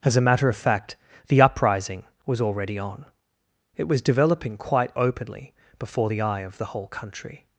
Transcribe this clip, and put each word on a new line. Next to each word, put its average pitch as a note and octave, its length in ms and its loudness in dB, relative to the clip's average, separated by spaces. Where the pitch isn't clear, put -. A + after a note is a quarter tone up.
As B2 140 4
a B2+ 40 6
matter B2 280 4
of A2+ 80 -2
fact - 380 -2
the C3+ 140 6
uprising G2 600 2
was B2 160 -2
already G2+ 380 -4
on. G2 260 -10
It D3+ 120 -4
was D3 140 0
developing C#3 560 0
quite B2+ 380 -2
openly B2 580 -4
before A2+ 300 -4
the G#2+ 140 -2
eye G2+ 200 -2
of F#2+ 160 -12
the A2 80 -6
whole G2 220 -10
country. - 580 -16